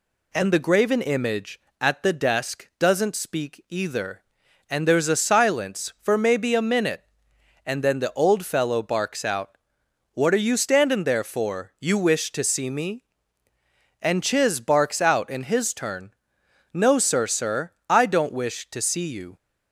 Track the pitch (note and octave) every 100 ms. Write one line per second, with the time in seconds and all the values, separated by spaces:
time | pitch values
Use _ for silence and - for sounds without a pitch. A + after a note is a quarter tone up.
0 | _ _ _ D#3+ F#3+ F3 D3 F#3 A3+ B3+
1 | D3 C#3 A#2+ G#2+ G2+ - _ _ C3 D3
2 | F#3+ D#3+ C3 A#2 B2 - - _ E3+ F#3+
3 | G#3+ - - D#3+ D3 - _ F3 F#3+ B2
4 | F#2+ F#2+ _ _ _ _ _ D3 D#3+ E3+
5 | D3+ D#3 - G#3+ A#3 C#3 G2 F#2+ - _
6 | - G#3+ A3+ A#3+ A#3+ A#3 A3+ B3 F#3 F#2
7 | _ _ _ _ _ _ - C#3 C#3 C3+
8 | B2 - E3+ G#3 F3 C#3+ B2 A#2 A2 A2+
9 | G#2 - A2+ G2 G2 _ _ _ _ _
10 | _ - D3+ G3+ G#3+ B3 - C#4 C#4+ B3
11 | D3 A#2+ G#2+ B2+ G#2+ F#2+ F2+ _ D3 G3+
12 | F3 D#3 - - - - C3 C#3 E3+ A#3
13 | _ _ _ _ _ _ _ _ _ _
14 | D#3 F3+ - C4+ C4 C#3+ A#2 D3 D3 -
15 | E3+ C3+ - C3 C3 A#3 A3+ - A#2+ F#2
16 | G2 _ _ _ _ _ _ E3 A#3 C#4
17 | - C3+ A2+ - A2+ A2+ E3+ _ - G3
18 | B3 F3 D3+ B2+ A#2+ - - A#2+ - F3
19 | F3 A2 F2+ F2+ _ _ _